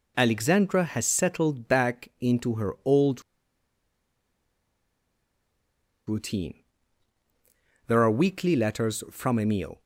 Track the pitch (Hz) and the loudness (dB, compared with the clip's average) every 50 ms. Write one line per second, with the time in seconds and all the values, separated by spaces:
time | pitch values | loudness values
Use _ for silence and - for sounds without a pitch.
0 | _ _ _ - 127 117 113 107 107 135 175 208 202 185 - 185 175 151 - 170 | _ _ _ 2 2 2 2 0 2 2 2 2 2 2 0 0 0 0 -4 -4
1 | - - - - 196 180 180 - 165 156 147 123 113 _ 131 131 123 123 123 _ | -2 -2 0 0 0 -2 0 0 -2 0 -2 -4 -2 _ 2 2 2 0 -2 _
2 | - - _ _ 123 123 123 120 - 127 113 110 107 95 - _ _ 135 139 143 | -14 -20 _ _ 0 2 2 2 0 -2 -2 -2 -4 -4 -6 _ _ 2 4 4
3 | 143 143 131 127 - _ _ _ _ _ _ _ _ _ _ _ _ _ _ _ | 4 2 0 -4 -10 _ _ _ _ _ _ _ _ _ _ _ _ _ _ _
4 | _ _ _ _ _ _ _ _ _ _ _ _ _ _ _ _ _ _ _ _ | _ _ _ _ _ _ _ _ _ _ _ _ _ _ _ _ _ _ _ _
5 | _ _ _ _ _ _ _ _ _ _ _ _ _ _ _ _ _ _ _ _ | _ _ _ _ _ _ _ _ _ _ _ _ _ _ _ _ _ _ _ _
6 | _ - 107 107 - - - 98 87 - - _ _ _ _ _ _ _ _ _ | _ -6 -6 -4 -4 -4 -4 -4 -4 -6 -10 _ _ _ _ _ _ _ _ _
7 | _ _ _ _ _ _ _ _ _ _ _ _ _ _ _ _ _ - 117 117 | _ _ _ _ _ _ _ _ _ _ _ _ _ _ _ _ _ 0 2 4
8 | 117 110 110 120 175 196 185 - - 180 165 127 110 107 - - 117 110 107 - | 4 4 4 2 0 0 0 -2 -2 0 0 2 0 -2 -2 -2 -4 -4 -4 -6
9 | - - - - - 131 123 113 107 107 107 98 85 - 85 _ _ | -12 -14 -16 -6 -2 -2 0 0 0 0 -2 -2 -4 -8 -12 _ _